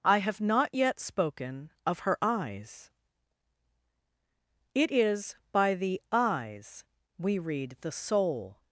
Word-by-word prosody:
I 200 - +8
have 210 +1 -2
not 220 +7 +4
yet 260 -1 +2
spoken 140 -5 -4 0.2
of 175 - 0
her 190 - +1
eyes. 125 - -3 1.8
It 295 +4 +3
is 210 -5 +2 0.2
by 195 -1 +5
the 185 0 -2
eyes 130 - 0 0.3
we 195 +2 0
read 140 -6 -5
the 160 - -6
soul. 155 - -1
190 Hz, 115 wpm, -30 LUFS, 140-215 Hz, 1.8 s, I